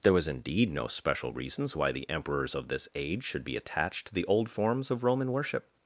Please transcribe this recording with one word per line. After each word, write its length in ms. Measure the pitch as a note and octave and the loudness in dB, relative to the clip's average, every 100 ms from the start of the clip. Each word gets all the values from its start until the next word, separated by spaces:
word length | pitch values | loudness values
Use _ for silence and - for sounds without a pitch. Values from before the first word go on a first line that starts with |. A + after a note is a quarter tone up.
There 100 | G2+ | 8
was 140 | F#2 D#2 | 6 4
indeed 440 | C2 B1+ E2+ D2 | -4 -2 2 2
no 160 | C#2+ A#1 | 2 -2
special 440 | - D2 C#2 B1 | 0 0 0 -2
reasons 440 | A#1+ C2 - C#3+ | -4 -6 -4 -2
why 160 | D2+ C#2 | 0 0
the 180 | C2 C2+ | 0 -4
Emperors 460 | D#2 C#2+ C#2+ C2 | -4 0 0 0
of 120 | C#2 B1+ | -4 -4
this 200 | C2 - | -4 -4
age 280 | C#2+ C#2+ G2+ | -6 -4 -4
should 200 | - C#2 | -4 -6
be 120 | C2 | -4
attached 520 | B1 - - E2 - - | -6 -2 0 0 -2 -4
to 60 | |
the 120 | G2 | -4
old 240 | E2+ G#2 A2 | 4 2 2
forms 400 | - G#2+ B2 C3+ | 0 0 0 -2
of 140 | B2 | 0
Roman 280 | A#2+ B2+ C3 | 2 2 0
worship. 360 | C3 C#3+ B2+ _ _ | -2 -2 -4 _ _